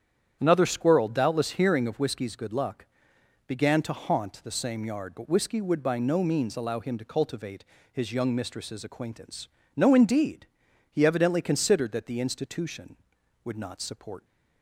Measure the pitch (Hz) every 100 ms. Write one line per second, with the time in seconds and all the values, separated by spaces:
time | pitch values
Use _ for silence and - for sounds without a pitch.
0 | _ _ _ _ 143 175 170 - 165 156
1 | 110 117 139 160 131 - 190 151 117 107
2 | 139 - 123 - 110 117 120 - - _
3 | _ _ _ _ _ 127 143 156 151 147
4 | - 151 101 - 120 - 123 113 110 104
5 | 95 87 120 185 - 226 190 165 131 120
6 | 123 165 175 165 113 123 117 117 135 113
7 | 110 160 151 113 104 98 _ _ _ -
8 | 110 123 127 123 117 113 - 107 107 -
9 | 117 110 - - - _ _ - 214 262
10 | 220 269 294 - - _ _ _ _ 147
11 | 151 165 170 175 - 147 - 190 120 113
12 | - 120 127 - 139 - - - 92 -
13 | _ _ _ _ 120 107 95 92 - 123
14 | - 95 _ _ _ _